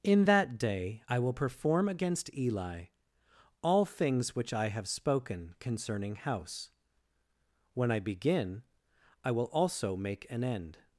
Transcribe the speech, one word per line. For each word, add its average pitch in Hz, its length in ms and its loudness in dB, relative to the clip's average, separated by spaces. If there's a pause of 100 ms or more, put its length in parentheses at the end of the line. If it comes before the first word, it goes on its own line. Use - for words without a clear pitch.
In 202 220 6
that 185 340 4
day 101 500 -2
I 123 100 2
will 123 160 2
perform 151 560 2
against 180 480 -2
Eli, 92 520 -2 (760)
all 185 220 4
things 131 500 0
which - 180 -2
I 110 140 0
have 104 220 -4
spoken 98 720 -2
concerning 104 560 -4
house; 95 560 -6 (1000)
when 123 180 0
I 110 80 2
begin 104 640 -2 (600)
I 131 80 -2
will 120 140 0
also 156 500 0
make 101 340 -6
an 120 140 -4
end. 95 360 -6 (200)